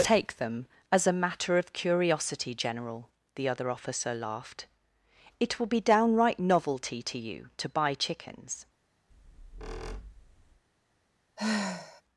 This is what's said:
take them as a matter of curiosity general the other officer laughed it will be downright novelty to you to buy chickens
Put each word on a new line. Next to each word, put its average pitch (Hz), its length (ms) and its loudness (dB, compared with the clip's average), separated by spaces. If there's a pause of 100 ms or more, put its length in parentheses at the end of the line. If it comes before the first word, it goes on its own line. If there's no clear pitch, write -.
take - 340 4
them 117 280 -4 (260)
as 185 140 4
a 185 80 4
matter 180 460 0
of - 140 -4
curiosity 170 800 0
general 117 560 -6 (240)
the 135 120 -2
other 127 220 -2
officer 123 460 -4
laughed 113 500 -8 (720)
it - 200 0
will 233 100 0
be 233 100 2
downright 226 600 6
novelty 151 640 2
to - 160 -8
you 110 400 -10
to - 100 -6
buy 147 280 0
chickens - 680 -8 (3500)